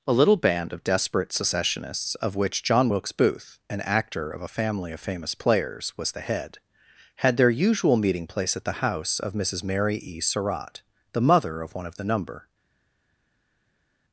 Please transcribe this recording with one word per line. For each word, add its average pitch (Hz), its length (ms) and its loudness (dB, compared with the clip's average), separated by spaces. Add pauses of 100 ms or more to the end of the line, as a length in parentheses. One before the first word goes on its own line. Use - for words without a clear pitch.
A 135 60 2
little 160 240 6
band 87 360 0
of 87 100 -10
desperate - 480 0
secessionists, - 840 -4
of 98 200 -4
which 98 280 -2
John 120 260 4
Wilkes 101 240 -2
Booth, - 480 0 (100)
an 101 120 -6
actor 95 500 -2
of 85 100 -10
a 90 60 -8
family 101 460 -4
of 80 80 -10
famous 87 340 -6
players, 76 640 0
was - 160 -4
the - 80 -10
head, 85 380 -4 (580)
had 123 180 4
their 123 140 6
usual 151 480 4
meeting 92 280 2
place 95 300 -4
at - 80 -8
the - 160 -4
house 95 400 -2
of 98 160 -6
Missus 95 260 -4
Mary 101 360 0
E. 85 240 -10
Surratt, 98 600 -4 (280)
the 117 100 0
mother 113 400 4
of 80 140 -10
one 90 100 -6
of 85 120 -10
the 98 80 -8
number. 98 440 -4 (1600)